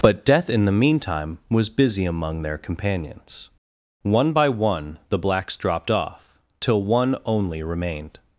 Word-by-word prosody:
But 105 - +5
death 145 +5 +5
in 110 -3 +3
the 100 - +3
meantime 100 - +1
was 115 -2 +2
busy 110 -5 +2
among 80 -2 -4
their 75 0 -4
companions. 90 0 -6 0.5
One 115 +10 +3
by 150 -2 +5
one 95 - -2
the - - +1
blacks 95 -1 -2
dropped - - -2
off, - - -3 0.2
till 105 -4 +2
one 125 +6 +2
only 100 -8 -1
remained. 80 -2 -6
100 Hz, 150 wpm, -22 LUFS, 80-115 Hz, 0.5 s, But